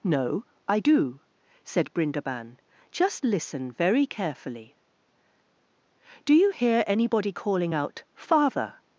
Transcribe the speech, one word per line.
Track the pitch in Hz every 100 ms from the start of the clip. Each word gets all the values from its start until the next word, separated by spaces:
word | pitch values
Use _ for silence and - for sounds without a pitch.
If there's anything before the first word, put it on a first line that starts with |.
'No, | 190 147 127 165 - _ -
I | 208
do,' | 285 302 135 135 _ _ _ _
said | - 180 156
Brindaban. | - 151 143 139 123 117 127 _ _ _
'Just | - 381 -
listen | 240 196 - 135 127
very | 123 175 247 277
carefully. | - 180 131 - 120 110 _ _ _ _ _ _ _ _ _ _ _ _ _ - -
Do | -
you | 302 403
hear | - 240 226 -
anybody | 202 233 220 202
calling | 185 208 190 170
out | 160 143 - -
"Father"?' | - - 311 294 - 107 - _